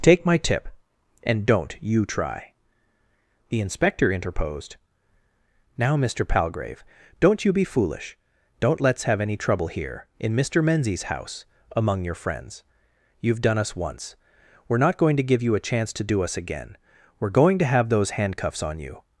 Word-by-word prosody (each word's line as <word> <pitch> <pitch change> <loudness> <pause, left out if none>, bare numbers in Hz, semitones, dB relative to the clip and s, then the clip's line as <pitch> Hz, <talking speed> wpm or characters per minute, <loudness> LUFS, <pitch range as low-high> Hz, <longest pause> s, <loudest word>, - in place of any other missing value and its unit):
"Take 170 +2 +8
my 175 -1 +6
tip, - - -1 0.5
and 110 -3 0
don't - - +2
you 110 -1 +1
try." - - -5 1.0
The 115 -2 -1
inspector 95 -2 +2
interposed." 90 -6 -6 1.0
Now, 130 +6 +2
Mister 130 -6 0
Palgrave, - - -2 0.4
don't 200 +6 +5
you 195 - +5
be 195 0 +3
foolish. 180 - -2 0.4
Don't 160 - +2
let's 130 -2 +3
have 110 -3 +1
any 105 0 -2
trouble 90 -5 0
here, - - -8
in 110 - -2
Mister 140 +7 +2
Menzies' 145 - 0
house, - - -7 0.3
among 100 -5 +1
your 85 -1 -5
friends. - - -8 0.6
You've 115 +1 0
done 110 -3 +3
us 105 - -3
once; - - -8 0.5
we're 120 - +1
not 160 +7 +4
going 155 -3 +4
to 135 -1 0
give 125 -2 +3
you 120 -2 +2
a 105 - -1
chance 115 -3 -1
to - - -5
do 100 -2 0
us 85 - -3
again, 90 -2 -9 0.4
we're 105 - -2
going 180 - +6
to 175 - +4
have 125 -3 +3
those 105 -4 +1
handcuffs 100 -3 -3
on 75 +1 -6
you. 65 -4 -13
115 Hz, 170 wpm, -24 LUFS, 100-140 Hz, 1.0 s, Take